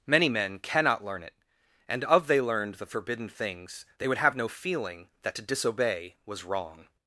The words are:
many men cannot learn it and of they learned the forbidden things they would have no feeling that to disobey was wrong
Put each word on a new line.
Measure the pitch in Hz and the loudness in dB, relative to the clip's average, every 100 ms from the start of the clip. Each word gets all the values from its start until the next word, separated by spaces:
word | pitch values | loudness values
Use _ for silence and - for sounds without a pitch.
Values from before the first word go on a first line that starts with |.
| - | 4
many | 151 165 | 4 4
men | 113 98 98 | 2 -2 -6
cannot | - 160 156 117 | -2 2 2 2
learn | 101 95 | -4 -8
it | 82 _ _ _ _ _ - | -10 _ _ _ _ _ -8
and | 123 | -6
of | - 175 | 4 4
they | 151 139 | 6 2
learned | 120 110 104 | 4 0 -2
the | 98 101 | -6 -6
forbidden | 117 98 117 110 | -6 -4 -6 -6
things | - 107 87 90 - - _ | -6 -6 -6 -14 -16 -18 _
they | 131 | -2
would | 131 | 4
have | 151 135 | 4 4
no | 113 | -4
feeling | - 185 170 98 87 87 _ | -4 -4 -4 -4 -8 -18 _
that | 107 | -6
to | - | -6
disobey | 107 135 120 110 120 90 90 _ | -4 0 0 2 0 0 -8 _
was | - 101 | -12 -10
wrong | 87 98 82 80 80 _ | -4 -4 -4 -14 -20 _